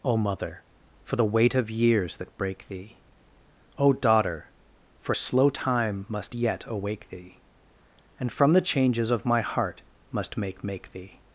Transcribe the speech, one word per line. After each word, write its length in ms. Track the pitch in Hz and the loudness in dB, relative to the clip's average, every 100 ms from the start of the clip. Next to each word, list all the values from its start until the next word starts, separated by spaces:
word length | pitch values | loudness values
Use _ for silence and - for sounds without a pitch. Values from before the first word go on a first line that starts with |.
O 140 | 143 113 | 2 2
mother, 460 | 104 98 85 82 _ _ _ _ | 0 -2 -6 -8 _ _ _ _
for 120 | - | -6
the 100 | 117 | 0
weight 280 | 110 110 117 | 2 4 4
of 160 | 131 107 | 2 -2
years 480 | 113 117 113 90 - | 0 2 2 -2 -8
that 200 | 92 - | -14 -6
break 300 | 95 95 - | -6 -6 -12
thee! 340 | 92 104 - _ _ _ _ _ _ _ - | -14 -14 -20 _ _ _ _ _ _ _ 2
O 140 | 143 | 2
daughter, 600 | 135 120 110 95 80 - _ _ _ _ _ | 4 4 4 2 -6 -12 _ _ _ _ _
for 160 | - | -4
slow 380 | 110 - 131 143 | -2 2 4 2
time 560 | - 131 123 113 98 98 | 2 -2 0 0 -4 -6
must 280 | 104 - | -6 -6
yet 320 | 120 117 90 - | -2 -2 -2 -6
awake 400 | 107 101 107 - | -6 -4 -6 -10
thee, 320 | 90 90 - _ _ _ _ _ _ _ - | -14 -14 -20 _ _ _ _ _ _ _ -8
And 100 | 123 | -8
from 220 | - 143 | 2 4
the 100 | 180 | 4
changes 480 | 180 135 131 117 113 | 2 2 2 2 0
of 140 | 117 | 0
my 160 | 120 117 | 0 0
heart 440 | 107 - 95 - _ _ _ | 0 -2 -4 -6 _ _ _
must 240 | 107 95 - | -6 -4 -4
make 300 | 101 - 101 | -6 -6 -8
make 260 | 98 - | -8 -10
thee! 300 | 95 95 - _ | -14 -14 -20 _